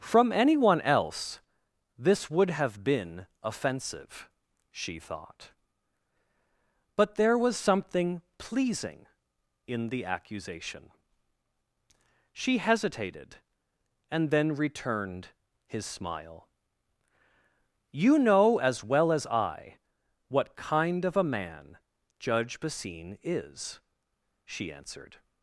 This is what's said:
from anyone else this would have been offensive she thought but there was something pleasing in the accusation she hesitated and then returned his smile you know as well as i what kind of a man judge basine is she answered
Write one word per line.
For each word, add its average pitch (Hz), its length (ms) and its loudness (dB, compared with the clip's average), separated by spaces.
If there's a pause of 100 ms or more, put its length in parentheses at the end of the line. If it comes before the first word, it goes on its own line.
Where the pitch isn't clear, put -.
from 233 320 4
anyone 226 480 6
else 107 580 0 (580)
this 143 320 2
would 180 200 2
have 127 340 -4
been 95 440 -2 (160)
offensive 110 840 -6 (400)
she - 300 -10
thought - 520 -14 (1500)
but 208 180 2
there 226 220 4
was 240 180 0
something 180 720 0 (160)
pleasing 226 680 -4 (600)
in 117 220 -4
the 117 180 -4
accusation 92 840 -10 (1400)
she 262 240 -2
hesitated 156 800 -2 (760)
and 156 200 0
then 151 240 4
returned 107 760 -4 (380)
his 107 180 -6
smile 82 640 -10 (1400)
you 226 280 4
know 220 400 6
as 127 260 0
well 156 280 4
as 151 140 -2
i 104 520 -2 (500)
what - 280 -2
kind 170 480 0
of 185 120 -2
a 175 140 2
man 80 460 -8 (420)
judge 117 420 -2
basine 90 600 -10
is 104 600 -8 (640)
she - 280 -10
answered 71 440 -18 (260)